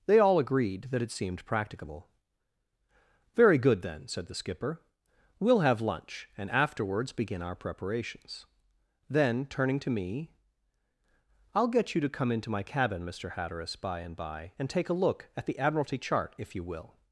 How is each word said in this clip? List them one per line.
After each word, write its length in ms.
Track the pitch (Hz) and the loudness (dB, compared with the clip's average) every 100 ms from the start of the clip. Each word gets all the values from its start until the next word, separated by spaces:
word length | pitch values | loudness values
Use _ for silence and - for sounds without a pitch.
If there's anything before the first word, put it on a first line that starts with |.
They 140 | - 220 | 6 8
all 200 | 196 180 | 8 6
agreed 460 | 127 135 110 95 | 4 2 2 -2
that 160 | 127 131 | -4 -2
it 100 | 120 | -2
seemed 340 | - 95 90 | -2 -4 -4
practicable. 600 | - 110 104 - 78 76 - _ _ _ _ _ _ _ _ _ _ _ _ | -2 -2 -2 -8 -12 -12 -16 _ _ _ _ _ _ _ _ _ _ _ _
"Very 240 | - 233 151 | 6 8 8
good 240 | 135 101 | 6 4
then," 240 | 87 76 69 | 0 -10 -10
said 180 | - | -10
the 100 | 87 | -8
skipper, 460 | - - 87 123 165 _ _ _ _ _ _ | -10 -8 -4 -6 -6 _ _ _ _ _ _
"we'll 200 | 208 240 | 4 6
have 200 | 143 113 | 6 4
lunch, 480 | 110 82 - - - | 0 -4 -8 -16 -14
and 140 | - 101 | -10 -2
afterwards 640 | 123 147 - 101 98 135 | 0 0 -2 -2 -2 -4
begin 300 | - 107 92 | -4 -4 -4
our 140 | 87 90 | -6 -8
preparations." 920 | - 82 92 117 113 - - - - _ _ _ _ _ _ | -8 -6 -4 -4 -6 -12 -16 -18 -18 _ _ _ _ _ _
Then 360 | 139 135 117 139 | 2 4 2 -2
turning 340 | - 131 139 | 0 0 0
to 100 | 143 | 0
me, 440 | 113 90 120 160 _ _ _ _ _ _ _ _ _ _ _ _ | -2 -2 -6 -8 _ _ _ _ _ _ _ _ _ _ _ _
"I'll 140 | 196 240 | 0 2
get 260 | 240 - | 2 2
you 80 | 175 | 0
to 80 | 143 | 0
come 220 | - 123 | 0 0
into 180 | 117 110 | 0 -2
my 140 | 104 | -4
cabin, 400 | 95 139 123 92 | -2 -2 0 -2
Mister 260 | 87 - 90 | -6 -8 -10
Hatteras, 460 | 92 85 85 82 - | -6 -6 -8 -10 -8
by 240 | 98 87 | -6 -6
and 160 | 87 82 | -8 -10
by 360 | 80 78 85 - | -8 -10 -12 -8
and 100 | 135 | -4
take 200 | 185 170 | -2 -2
a 100 | 175 | 0
look 300 | 180 - - | 0 -2 -8
at 120 | - - | -8 -6
the 100 | 131 | -2
Admiralty 400 | 143 156 143 131 | 0 0 -2 -6
chart, 380 | - 127 80 - | -2 -2 -2 -10
if 160 | - | -10
you 100 | 95 | -8
will. 300 | 87 82 - _ _ | -8 -8 -12 _ _